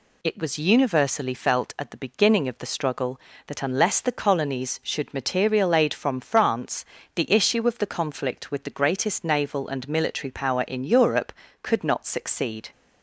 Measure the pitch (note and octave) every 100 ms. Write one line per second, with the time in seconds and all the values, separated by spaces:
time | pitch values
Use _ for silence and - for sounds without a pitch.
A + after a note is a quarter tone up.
0 | _ _ E3 - D#3 - D#3+ A#3+ B3+ D#3+
1 | C#3 - B2+ B2+ - B2+ A2 - C#3 -
2 | C3 - G#3 G#3+ C3 - - - - -
3 | B2+ C3 - - - D3 C3 C3 F3+ -
4 | - B3 G#3 F3+ D3 C3 B2+ - - -
5 | C#3+ C#3 - F#3 G#3 G#3+ F#3 E3 D3+ -
6 | D3 B2+ - A3+ E3+ A#2 - - - -
7 | - - - G3+ - A#3 A3+ - - -
8 | D#3 - C3+ - - C#3+ - - C#3 F#3+
9 | A3 - E3 D3 C#3+ C#3+ C#3 C3+ C3 D#3+
10 | D#3+ - C3+ - C3+ B2+ - B2+ C3+ B3
11 | F#3+ A#2 - - - _ - A3 D#3 B2+
12 | - - - - B2+ A2 - _ _ _